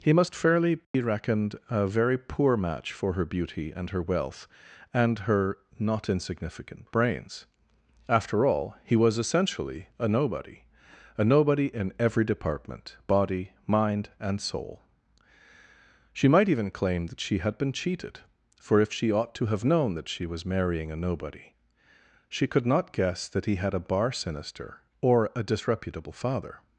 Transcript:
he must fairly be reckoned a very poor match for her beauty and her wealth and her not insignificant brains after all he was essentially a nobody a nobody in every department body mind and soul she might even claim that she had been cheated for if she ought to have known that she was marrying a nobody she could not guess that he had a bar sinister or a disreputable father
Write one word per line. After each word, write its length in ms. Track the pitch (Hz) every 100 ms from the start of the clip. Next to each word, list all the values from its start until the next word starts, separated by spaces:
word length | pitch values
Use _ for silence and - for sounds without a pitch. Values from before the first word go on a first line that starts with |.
he 120 | 151
must 200 | 160 180
fairly 400 | - 165 170 170
be 260 | 165 _ 131
reckoned 560 | 120 104 - 107 104 - -
a 160 | 113
very 320 | 101 110 120 127
poor 400 | - - 139 117
match 340 | 90 73 -
for 220 | - 98
her 120 | 90
beauty 460 | 82 90 82 - 78
and 200 | 85 87
her 100 | 92
wealth 460 | 87 87 69 - - - - - -
and 280 | 123 117 110
her 400 | 104 101 95 - _ -
not 320 | 107 107 -
insignificant 800 | 92 - 90 82 - - - -
brains 560 | 113 120 71 - - - _ _ _ _ _ -
after 360 | 117 - 104
all 300 | 135 76 80 -
he 120 | -
was 240 | 113 113 110
essentially 680 | 113 170 190 - 69 67 95 -
a 80 | 117
nobody 580 | 110 143 73 - - _ _ _ - - -
a 80 |
nobody 420 | 110 143 147 143 143
in 260 | 113 92 -
every 240 | 117 117
department 720 | 113 107 82 73 - 58 - - -
body 460 | 98 98 92 95 _ -
mind 440 | 107 107 104 104 _
and 200 | 104 101
soul 440 | - 69 - - _ _ _ _ _ _ - - - _ _ _ _
she 140 | - 135
might 200 | 165 208
even 220 | 131 98
claim 380 | - 95 90 85
that 120 | -
she 200 | - 98
had 180 | 104 107
been 160 | 139
cheated 460 | 131 175 180 - - _ _ _ _
for 180 | - 104
if 140 | 107
she 180 | - 117
ought 220 | 104 117 -
to 120 | 113
have 160 | 107
known 320 | 120 165 127 82
that 120 | -
she 200 | - 85
was 180 | 85 90
marrying 460 | 95 92 85 78
a 40 | 78
nobody 600 | 87 82 73 - - _ _ _ _ _ _ _ _
she 180 | - 139
could 180 | 143 120
not 280 | 147 185
guess 340 | - 92 90 -
that 180 | 98 110
he 100 | 95
had 180 | 98
a 60 | 92
bar 320 | 87 95 120
sinister 720 | - 90 76 - - - - _ _
or 280 | 127 120 110 123
a 80 |
disreputable 720 | 107 107 - 113 - 85 78
father 460 | - 123 127 - - _